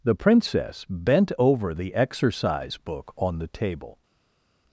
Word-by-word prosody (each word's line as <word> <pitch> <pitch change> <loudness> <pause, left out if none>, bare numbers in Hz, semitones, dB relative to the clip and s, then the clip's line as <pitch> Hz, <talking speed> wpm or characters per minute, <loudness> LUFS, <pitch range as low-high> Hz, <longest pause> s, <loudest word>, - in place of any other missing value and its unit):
The 115 -4 +2
princess 215 - +2
bent 175 - +2
over 125 -9 +3
the 90 +3 -8
exercise - - -1
book - - -11
on 90 -3 -3
the 80 - -7
table. 90 - -8
95 Hz, 125 wpm, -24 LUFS, 85-140 Hz, -, over